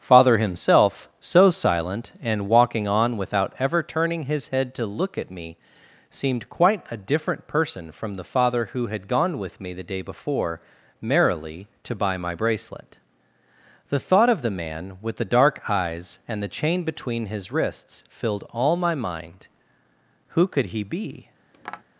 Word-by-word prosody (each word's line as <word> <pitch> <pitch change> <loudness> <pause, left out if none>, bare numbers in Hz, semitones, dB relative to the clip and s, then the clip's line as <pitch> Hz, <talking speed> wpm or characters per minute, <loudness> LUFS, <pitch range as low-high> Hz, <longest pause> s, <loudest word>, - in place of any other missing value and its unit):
Father 125 -2 +8
himself, 100 -6 +3
so 190 +2 +7
silent 90 - 0
and 105 -3 -2
walking 115 -2 +4
on 115 +3 +2
without 100 0 -1
ever 160 +6 +1
turning 165 +1 -1
his 145 -2 -1
head 130 -1 -1
to 120 -3 -3
look 150 - -4
at - - -5
me, 85 -2 -11 0.5
seemed 130 -4 -2
quite 190 +4 +3
a 115 - -7
different 140 +10 -2
person 120 - -2
from 100 +4 -8
the 90 - -9
father 125 0 +1
who 125 -2 -2
had 105 -3 -7
gone 170 - +1
with 95 -2 -8
me 90 -1 -7
the 95 +1 -10
day 95 +2 -5
before, 90 - -4 0.4
merrily, 80 +5 +1 0.2
to - - -5
buy 100 -4 -1
my 85 -1 -4
bracelet. 110 +3 -3 0.9
The 140 - +1
thought 200 - +5
of 235 - +2
the 120 - 0
man 85 -1 -7
with 115 0 -5
the - - -2
dark 130 +2 +3
eyes 90 -3 -2
and 110 -3 -5
the 100 - -3
chain 165 - -1
between 125 -9 -4
his 100 -2 -7
wrists - - -3
filled 105 -3 -4
all 135 +8 +2
my 175 -1 0
mind. 90 - -8 0.8
Who 175 +3 +3
could 140 -8 -1
he 110 - -4
be? 140 - -8
115 Hz, 165 wpm, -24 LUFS, 95-140 Hz, 0.9 s, Father